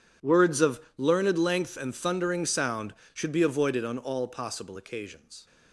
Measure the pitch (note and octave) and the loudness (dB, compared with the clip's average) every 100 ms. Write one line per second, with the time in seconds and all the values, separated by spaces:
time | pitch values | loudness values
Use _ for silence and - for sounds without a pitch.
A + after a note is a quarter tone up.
0 | _ _ C3+ E3+ F3+ C#3 D3+ B2 - - | _ _ 4 6 6 4 2 2 -12 -2
1 | C#3 F3+ G3 E3+ F3 F3+ E3 - C3 B2 | 2 4 2 2 2 0 -2 -6 -8 -4
2 | F3 F#3 F3 F3 E3 - C3+ A2+ G#2+ - | -2 -2 -2 -2 -2 0 0 -2 -6 -12
3 | - - D#3+ D#3 D#3+ C3+ C#3+ B2 A#2 B2 | -20 -8 -4 2 2 2 0 0 -2 -6
4 | B2+ C3 B2 - A#2 - G2 F#2+ - A#2 | -4 -4 -4 -6 -8 -8 -12 -14 -10 -10
5 | G2+ D#2+ _ - _ _ _ | -10 -16 _ -20 _ _ _